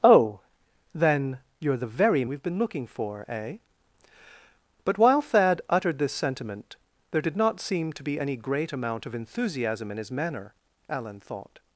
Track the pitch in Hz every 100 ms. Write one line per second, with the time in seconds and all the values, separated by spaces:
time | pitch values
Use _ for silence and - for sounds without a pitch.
0 | 247 196 110 101 _ _ _ _ _ 160
1 | 160 147 135 127 _ _ 151 127 117 117
2 | 220 156 123 139 180 180 226 151 117 -
3 | 107 104 - 113 110 208 _ _ _ _
4 | _ - - - - _ _ _ - 202
5 | 233 285 - 214 185 175 - 170 180 143
6 | 143 - 143 127 113 104 - - _ _
7 | _ 160 151 160 220 214 - 180 160 147
8 | 143 143 143 127 120 139 160 139 120 113
9 | 123 117 113 - 233 143 113 110 104 104
10 | 107 127 165 127 101 _ _ _ - 147
11 | 113 101 - 101 98 - _